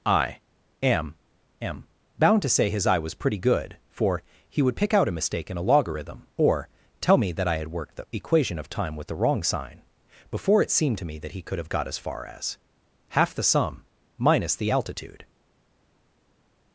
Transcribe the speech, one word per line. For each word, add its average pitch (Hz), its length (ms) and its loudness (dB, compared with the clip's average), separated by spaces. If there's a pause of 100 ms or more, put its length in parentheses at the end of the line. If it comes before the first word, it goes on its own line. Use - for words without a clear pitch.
I 76 340 2 (420)
am 82 360 0 (440)
am 80 240 -8 (320)
bound 196 240 4
to 139 80 -2
say 107 220 2
his 104 160 0
eye 95 100 4
was 80 160 -4
pretty 113 240 -2
good, 87 400 0 (100)
for 95 360 -2 (260)
he - 140 0
would 127 120 2
pick 208 200 0
out 170 120 4
a 90 100 -2
mistake 82 340 -4
in 90 60 -4
a 85 40 -2
logarithm, 87 640 0 (100)
or 92 320 2 (320)
tell 185 180 6
me 98 140 2
that 90 140 0
I 82 100 2
had 80 100 -4
worked 80 300 -6
the - 140 -10
"Equation 120 460 0
of 76 100 -8
Time" 80 280 -4
with 76 120 -8
the 82 80 -6
wrong 107 280 0
sign, 67 400 -4 (480)
before 190 320 2
it - 80 -2
seemed 135 260 0
to 92 80 -6
me 78 140 -8
that 78 140 -8
he 92 80 -6
could - 160 -6
have 82 100 -6
got 76 180 -2
as 67 120 -8
far 58 280 -8
as - 320 -10 (520)
"half - 260 0
the - 80 -2
sum, - 440 0 (300)
minus 120 380 2
the 107 160 -2
altitude." - 540 -4 (1500)